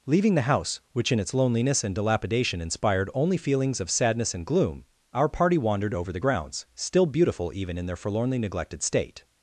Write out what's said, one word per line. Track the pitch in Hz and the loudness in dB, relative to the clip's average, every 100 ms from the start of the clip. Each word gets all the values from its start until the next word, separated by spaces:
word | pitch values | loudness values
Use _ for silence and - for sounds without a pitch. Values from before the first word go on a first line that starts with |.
| - | 2
Leaving | 170 214 | 4 4
the | 170 120 | 4 2
house, | 120 - - _ | 0 0 -8 _
which | 120 - | -2 0
in | 117 | 0
its | 95 | 2
loneliness | 131 131 117 127 139 | 2 2 2 2 0
and | 104 | -2
dilapidation | 92 104 110 98 117 117 92 | -2 0 0 0 0 0 -4
inspired | 82 - 110 95 98 | -6 -2 2 2 0
only | 131 165 185 | 0 0 0
feelings | - 135 135 127 | 0 0 0 -2
of | 90 | -4
sadness | - 120 113 113 | 0 2 2 -2
and | 92 82 | -4 0
gloom, | 175 120 69 - _ _ | 0 0 -2 -16 _ _
our | 123 147 | 0 0
party | - 175 175 | 2 2 4
wandered | 110 101 104 | 2 0 -2
over | 90 87 | -2 -4
the | 90 | -2
grounds, | 131 110 71 - - | 0 -2 -4 -10 -14
still | - - 180 180 | -12 0 2 2
beautiful | 131 160 - 87 | 2 0 0 -6
even | 98 90 87 | -4 -6 -4
in | 90 | -6
their | 87 | -6
forlornly | 107 104 123 127 | -4 -2 -2 -2
neglected | 104 90 78 76 | -2 -4 -6 -6
state. | - 127 73 - _ _ | -2 -2 -2 -12 _ _